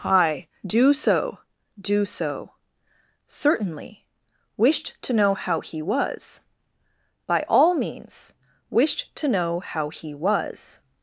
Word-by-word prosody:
"Hi; 175 -3 +3 0.2
do 240 +9 +5
so, 290 - +1 0.4
do 205 +1 +1
so. 200 - -4 0.7
Certainly. 210 - -2 0.5
Wished 270 +8 +2
to 255 - 0
know 200 -3 +4
how 175 -3 -1
he 155 -1 -7
was. 215 - -2 0.9
By - - +1
all 350 - +6
means. 345 - -5 0.4
Wished 305 - +2
to 300 - -1
know 175 -8 +1
how 155 -4 -4
he 155 -1 -9
was." 195 +8 -2
200 Hz, 115 wpm, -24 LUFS, 170-250 Hz, 0.9 s, all